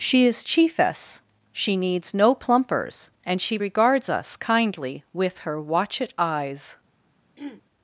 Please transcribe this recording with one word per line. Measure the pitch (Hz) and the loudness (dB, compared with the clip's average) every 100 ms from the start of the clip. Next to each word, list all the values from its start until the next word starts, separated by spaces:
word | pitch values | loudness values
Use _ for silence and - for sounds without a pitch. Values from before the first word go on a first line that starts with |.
She | - 254 | 2 4
is | 247 226 | 4 2
chiefess, | - - 320 - 139 160 - - _ _ _ | 0 2 2 4 0 0 -16 -20 _ _ _
she | - - 190 | -6 -2 0
needs | 185 180 - | 0 -4 -4
no | 196 214 | 2 4
plumpers, | 262 - 247 262 139 80 - - _ | 2 2 2 2 -2 -4 -10 -20 _
and | - 185 | -4 -4
she | - 214 | -2 -4
regards | 202 214 233 269 - | -2 2 4 2 0
us | 120 - - | -4 -4 -12
kindly | - 233 220 185 131 143 _ | 0 2 0 -2 -8 -8 _
with | 170 185 - | -4 -4 -4
her | - 151 | -8 -6
watchet | 151 165 202 - 262 - | -2 -2 -2 -4 -6 -2
eyes.' | 170 151 135 139 - - _ _ _ _ _ - 285 220 _ _ | -2 -2 -4 -8 -16 -20 _ _ _ _ _ -16 -16 -16 _ _